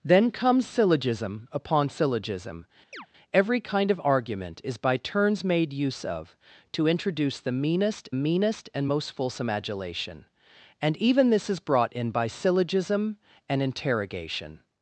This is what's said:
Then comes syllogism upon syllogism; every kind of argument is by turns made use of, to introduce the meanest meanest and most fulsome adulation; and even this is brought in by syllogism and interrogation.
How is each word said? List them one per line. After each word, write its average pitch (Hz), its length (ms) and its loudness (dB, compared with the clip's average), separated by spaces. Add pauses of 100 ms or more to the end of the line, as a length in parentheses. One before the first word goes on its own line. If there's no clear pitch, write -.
Then 190 280 6
comes 254 340 2
syllogism 120 840 0
upon 143 380 0
syllogism; 107 760 -2 (680)
every 202 260 2
kind 202 320 0
of 185 100 2
argument 117 640 0
is 127 140 -6
by 131 180 0
turns 202 480 0
made 170 300 0
use 139 320 -4
of, 80 320 -8 (340)
to 156 160 0
introduce 156 540 0
the 127 100 -2
meanest 165 600 0
meanest 170 600 0
and 139 160 -2
most 147 240 -2
fulsome 127 380 -4
adulation; 95 760 -6 (560)
and 156 160 0
even 247 340 4
this 214 200 2
is 185 100 -2
brought 123 320 2
in 120 180 -4
by 117 180 0
syllogism 190 920 0 (320)
and 139 120 0
interrogation. 98 960 -4 (220)